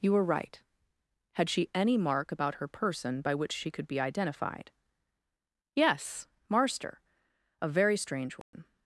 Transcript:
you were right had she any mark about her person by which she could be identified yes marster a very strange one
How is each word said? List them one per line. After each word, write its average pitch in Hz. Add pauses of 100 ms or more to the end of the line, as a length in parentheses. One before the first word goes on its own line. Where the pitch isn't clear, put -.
you 196
were 202
right 165 (720)
had 170
she -
any 214
mark 151
about 147
her 143
person 139
by 143
which 147
she -
could 151
be 135
identified 143 (1040)
yes 285 (240)
marster - (600)
a 156
very 202
strange 131
one - (200)